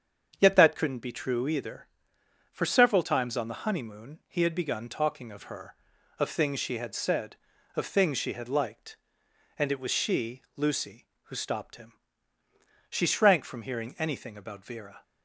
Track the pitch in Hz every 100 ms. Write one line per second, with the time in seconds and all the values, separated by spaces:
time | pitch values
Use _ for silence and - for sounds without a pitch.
0 | _ _ _ - 196 196 160 - 151 127
1 | 123 - 135 120 135 156 110 131 - _
2 | _ _ _ _ _ - 165 - 240 196
3 | - 139 123 120 113 113 220 185 113 104
4 | 117 156 _ - 170 165 139 110 117 -
5 | 151 - 120 104 - 98 - _ _ _
6 | _ _ 147 - 143 139 - 117 117 -
7 | - 156 110 - _ _ _ - - 196
8 | 180 131 135 107 120 143 117 - - -
9 | _ _ _ _ _ - 143 139 127 -
10 | - 170 113 131 _ - 151 139 104 113
11 | _ _ _ 131 - 110 - - 113 _
12 | _ _ _ _ _ _ _ _ _ -
13 | 180 - 208 170 - 123 110 120 113 -
14 | 160 127 120 104 98 101 - 117 101 101
15 | _ _